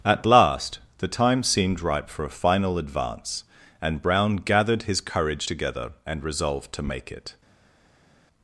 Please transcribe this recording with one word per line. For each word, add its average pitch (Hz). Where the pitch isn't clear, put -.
At 104
last 101
the 92
time 123
seemed 92
ripe 73
for -
a 71
final 92
advance, 71
and 80
Brown 98
gathered 107
his 95
courage 78
together 67
and 76
resolved 73
to 80
make 69
it. -